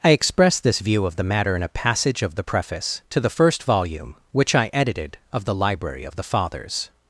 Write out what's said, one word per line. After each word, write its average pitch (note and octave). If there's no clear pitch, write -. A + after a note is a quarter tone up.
I F3
express F3
this A#2
view G#2
of E2+
the F#2+
matter G2+
in F2
a F2
passage -
of E2+
the -
Preface -
to C#3
the A#2
first -
volume, E2
which C3+
I A#2
edited, A2
of G#2
the G#2
Library F2
of C#2
the -
Fathers. -